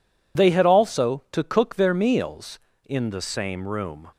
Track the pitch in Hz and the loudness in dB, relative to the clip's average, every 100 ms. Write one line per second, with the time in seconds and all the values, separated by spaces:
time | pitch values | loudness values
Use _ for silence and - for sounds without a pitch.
0 | _ _ _ 156 190 170 175 190 226 - | _ _ _ 2 4 6 6 4 4 -2
1 | 120 135 _ - 156 214 247 - 190 180 | -2 -4 _ -6 0 0 0 0 0 2
2 | 220 226 127 151 - - _ _ _ 135 | 0 0 -2 -10 -18 -20 _ _ _ -4
3 | 117 98 - - 98 92 98 107 92 76 | -4 -6 -6 -6 -6 -6 -6 -6 -6 -10
4 | 82 | -18